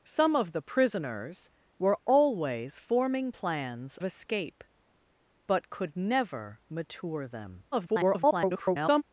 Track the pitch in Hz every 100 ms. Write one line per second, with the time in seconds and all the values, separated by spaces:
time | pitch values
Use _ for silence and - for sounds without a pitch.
0 | - - 311 302 175 156 - - 254 196
1 | 139 110 123 185 - _ _ _ 190 202
2 | - 277 294 208 147 120 127 - - 240
3 | 262 262 262 - 180 156 131 120 135 -
4 | 185 - - 214 165 _ - _ _ _
5 | _ _ _ _ - 185 _ - 180 180
6 | 196 262 214 120 104 104 _ 165 160 -
7 | 175 156 131 120 104 92 - 254 170 214
8 | 185 196 285 302 196 170 - 175 175 302
9 | -